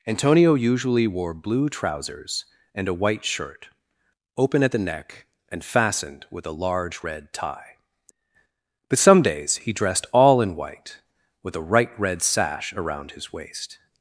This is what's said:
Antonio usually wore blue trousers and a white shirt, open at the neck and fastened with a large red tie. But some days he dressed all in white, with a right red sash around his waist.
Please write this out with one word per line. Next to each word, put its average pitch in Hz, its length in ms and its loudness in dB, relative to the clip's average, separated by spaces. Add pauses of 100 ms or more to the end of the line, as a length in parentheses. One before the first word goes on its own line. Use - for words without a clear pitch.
Antonio 151 480 4
usually 120 500 2
wore 90 280 -4
blue 113 360 -2
trousers 73 760 -8 (280)
and 95 140 -4
a 92 60 -2
white 104 300 -2
shirt, - 460 -8 (640)
open 139 280 2
at 131 100 2
the 117 80 -2
neck 80 480 -8 (240)
and 87 140 -10
fastened 95 680 -2
with 87 160 -12
a 80 60 -6
large 90 520 -4
red 78 300 -10
tie. - 440 -10 (1120)
But 135 80 0
some 190 240 8
days 76 340 -2
he - 160 -6
dressed 95 400 -2
all 127 300 6
in 92 120 -2
white, 73 440 -12 (440)
with 90 140 -8
a 80 60 -6
right 113 360 2
red 92 240 -2
sash 76 520 -2
around 76 380 -6
his - 200 -16
waist. - 460 -14 (220)